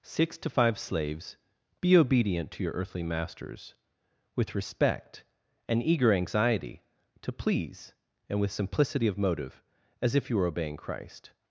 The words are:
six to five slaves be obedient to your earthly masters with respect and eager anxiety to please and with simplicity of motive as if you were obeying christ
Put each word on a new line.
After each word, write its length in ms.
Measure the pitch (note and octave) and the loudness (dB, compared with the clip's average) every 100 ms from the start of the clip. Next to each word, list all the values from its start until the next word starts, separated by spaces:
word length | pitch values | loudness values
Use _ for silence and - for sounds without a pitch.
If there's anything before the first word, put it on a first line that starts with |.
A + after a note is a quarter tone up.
six 360 | - - E3 - | -6 -2 -2 -2
to 100 | D3 | -2
five 300 | - A#2 A2 | 2 2 2
slaves 580 | - F2 D2+ D#2+ - - _ _ _ _ | -4 -2 -2 -4 -10 -20 _ _ _ _
be 160 | F3+ | 6
obedient 540 | F3+ C3 C3 G#2 F2 D#2 | 6 8 4 4 0 -2
to 120 | - | -4
your 100 | F2+ | -4
earthly 300 | - F#2 F2 | -2 -4 -4
masters 720 | E2+ E2 E2 - - A1 - _ _ _ _ _ _ | -2 -2 -4 -8 -12 -12 -16 _ _ _ _ _ _
with 200 | - A2+ | -4 -2
respect 720 | G2+ - - C#3 D#2+ - - _ _ _ _ - | -4 -8 0 0 0 -10 -20 _ _ _ _ -2
and 160 | A2+ | 0
eager 280 | B2+ E3 B2 | 2 2 4
anxiety 680 | F#2+ F2+ G#2+ A#2 G#2+ C2+ - _ _ _ _ | 2 0 0 0 0 -4 -14 _ _ _ _
to 100 | - | -10
please 640 | - - D#3+ D#2+ - - _ _ _ _ | -4 -2 -2 -4 -10 -20 _ _ _ _
and 140 | G#2 | -2
with 100 | G2+ | 0
simplicity 540 | - G2 - C#3+ C3 | -2 -2 0 0 2
of 140 | A2+ F#2 | 0 2
motive 420 | G2+ D#2 C2+ - _ _ _ _ | 0 0 -6 -12 _ _ _ _
as 140 | B2 | 0
if 120 | C3 - | 0 0
you 100 | A2 | 0
were 100 | F2+ | 0
obeying 280 | D#2+ D#2 | 0 -6
christ 580 | D2 - A#1+ - - - _ _ | -6 -8 -10 -10 -18 -20 _ _